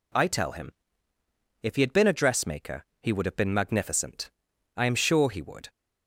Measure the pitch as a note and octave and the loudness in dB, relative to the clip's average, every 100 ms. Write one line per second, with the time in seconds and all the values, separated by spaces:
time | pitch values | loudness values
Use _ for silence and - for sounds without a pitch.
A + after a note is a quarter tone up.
0 | _ A#2+ F3 - D#2 E2 C#2 _ _ _ | _ 0 0 0 -4 -4 -14 _ _ _
1 | _ _ _ _ _ _ A2 C#3 C3 G3 | _ _ _ _ _ _ -4 0 2 4
2 | G#3+ D#3 C#3 - - D2 - C#2 _ _ | 4 4 0 0 -4 -6 -8 -12 _ _
3 | - G2 F#2 - F#2+ G2+ F#2+ G#2+ - - | -2 0 -2 0 0 0 0 -2 0 -4
4 | C2+ - - _ _ _ _ - B2 A#2+ | -4 -10 -14 _ _ _ _ -2 -2 0
5 | - D#3+ C#3 F#2+ C2+ G1+ - _ _ _ | 2 4 2 -2 -12 -14 -18 _ _ _